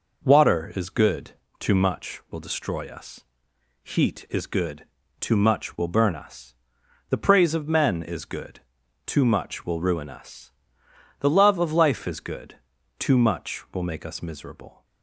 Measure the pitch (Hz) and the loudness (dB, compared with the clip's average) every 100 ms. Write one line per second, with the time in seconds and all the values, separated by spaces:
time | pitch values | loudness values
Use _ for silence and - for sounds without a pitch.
0 | _ _ 131 143 135 85 80 98 87 - | _ _ 4 6 6 2 -2 -6 -4 2
1 | 107 78 78 _ _ _ - 95 95 82 | 2 2 -10 _ _ _ 0 2 2 -2
2 | - - _ 82 80 - - 82 - - | -12 -16 _ -12 -10 -10 -6 -6 -8 -14
3 | - - _ _ _ _ _ _ - - | -16 -20 _ _ _ _ _ _ -6 0
4 | 123 - - 101 - 98 82 73 - _ | 0 -2 -8 -8 -4 -4 -4 -8 -20 _
5 | _ _ - 107 107 107 - - 87 101 | _ _ 0 4 4 2 -6 -6 -2 2
6 | 110 76 - - - _ _ _ _ _ | 2 0 -12 -20 -20 _ _ _ _ _
7 | _ - - 196 170 160 151 160 139 85 | _ -2 2 4 4 0 -2 0 2 0
8 | - 85 - 78 - - _ _ _ _ | -6 -8 -8 -10 -10 -18 _ _ _ _
9 | - 147 123 98 - - - 85 90 85 | -4 0 2 2 -2 -10 -6 -2 0 -2
10 | 73 64 - - - _ _ _ _ _ | -4 -14 -18 -20 -20 _ _ _ _ _
11 | _ _ 143 170 202 185 165 160 156 - | _ _ 0 4 4 4 0 4 2 2
12 | - 80 - 73 64 - _ _ _ _ | -6 -8 -8 -10 -12 -20 _ _ _ _
13 | - 131 117 82 - - - 92 87 80 | 2 4 4 0 -6 -14 -8 -6 -4 -6
14 | 80 - 85 78 71 71 67 _ _ _ | -10 -10 -10 -10 -12 -14 -18 _ _ _